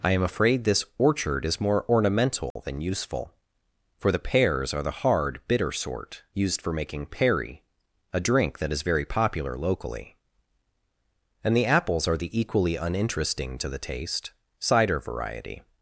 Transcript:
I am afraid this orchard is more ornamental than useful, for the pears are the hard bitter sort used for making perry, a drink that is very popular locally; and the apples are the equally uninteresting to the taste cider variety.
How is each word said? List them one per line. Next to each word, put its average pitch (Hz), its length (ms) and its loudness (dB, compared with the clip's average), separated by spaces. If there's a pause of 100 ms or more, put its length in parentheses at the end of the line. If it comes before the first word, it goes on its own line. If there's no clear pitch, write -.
I 107 80 2
am 92 120 4
afraid 117 400 2
this 104 220 2 (120)
orchard 82 480 0
is 82 160 -2
more 104 280 0
ornamental 110 760 2
than 69 160 -6
useful, 73 520 -4 (640)
for 98 160 2
the 90 80 0
pears 80 520 2
are 73 120 -2
the - 180 -4
hard 78 460 2
bitter 95 240 0
sort - 500 -8 (120)
used 98 280 0
for 85 100 -4
making 73 360 -6
perry, 73 560 0 (500)
a 90 60 0
drink 104 400 2
that 76 120 -2
is 73 120 -4
very 80 220 2
popular 76 520 -2
locally; 71 580 -4 (1300)
and 110 120 4
the 120 100 4
apples 110 420 2
are 82 100 2
the 85 120 -4 (100)
equally 90 360 2
uninteresting 80 840 -2
to 76 100 -6
the 69 120 -6
taste - 540 -8 (260)
cider 107 400 4
variety. 57 640 -8 (180)